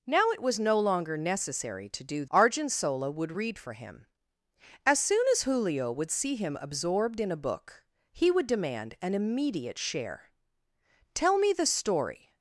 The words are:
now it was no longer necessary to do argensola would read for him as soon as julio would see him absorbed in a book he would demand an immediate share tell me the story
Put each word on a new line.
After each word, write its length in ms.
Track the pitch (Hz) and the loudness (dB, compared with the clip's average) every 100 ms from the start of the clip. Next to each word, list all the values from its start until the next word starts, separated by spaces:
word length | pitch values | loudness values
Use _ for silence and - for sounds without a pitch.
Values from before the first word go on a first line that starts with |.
| - | 2
now 240 | 320 440 | 2 2
it 100 | 453 | 2
was 180 | 254 214 | 0 0
no 200 | 214 214 | 2 4
longer 360 | 208 180 160 | 4 2 0
necessary 720 | 156 160 190 - 135 120 95 101 | -2 -2 -2 -4 -6 -6 -8 -10
to 140 | - | -12
do 220 | 131 147 139 | -6 -6 2
argensola 800 | 175 226 262 294 - 156 131 139 | 6 6 4 -4 -2 -2 0 -2
would 220 | 151 160 | -4 -4
read 280 | 175 226 214 | -4 -6 -6
for 140 | - | -12
him 340 | 110 107 85 - _ _ _ _ _ - - - | -12 -14 -16 -20 _ _ _ _ _ -20 -2 2
as 140 | 285 | 2
soon 240 | - 415 508 | 4 4 4
as 120 | 494 | 2
julio 460 | 262 262 196 143 123 | 2 0 0 0 -2
would 200 | 123 160 | -2 -2
see 260 | - 277 254 | -2 -2 -2
him 220 | 175 143 | -2 -4
absorbed 580 | 143 143 170 190 226 220 | -6 -4 0 0 0 -2
in 140 | 208 | -4
a 100 | 160 | -2
book 440 | 139 90 - - _ _ _ | -2 -4 -10 -20 _ _ _
he 180 | - 349 | 2 4
would 160 | 359 247 | 4 2
demand 500 | 233 156 117 113 - | 0 0 -4 -8 -6
an 140 | 185 | -4
immediate 640 | 196 214 247 294 180 120 - | -2 -2 0 -2 -2 -6 -6
share 540 | - 156 110 69 _ _ _ _ _ _ _ _ _ | -6 -4 -6 -10 _ _ _ _ _ _ _ _ _
tell 240 | - 349 392 | 0 2 4
me 160 | 403 | 2
the 120 | 370 - | 2 0
story 640 | - - 170 104 - _ _ | 0 0 0 0 -6 _ _